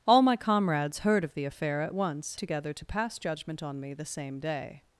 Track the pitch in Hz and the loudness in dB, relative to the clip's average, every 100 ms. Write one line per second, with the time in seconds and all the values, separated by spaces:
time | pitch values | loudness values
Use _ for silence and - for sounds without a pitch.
0 | - 254 262 240 - 208 190 147 147 - | 8 8 8 4 2 2 4 2 0 0
1 | 208 214 160 - 139 - 156 147 156 190 | 2 2 2 -4 -6 -4 -2 -2 -2 -2
2 | 190 147 - - 175 151 147 147 - 208 | -2 -2 -8 -10 -6 -4 -4 -10 -6 -4
3 | 226 - 175 156 - 156 151 139 139 143 | -4 -4 -6 -6 -6 -8 -8 -8 -8 -10
4 | 151 - 139 135 160 147 - 143 _ | -10 -8 -8 -6 -4 -4 -8 -14 _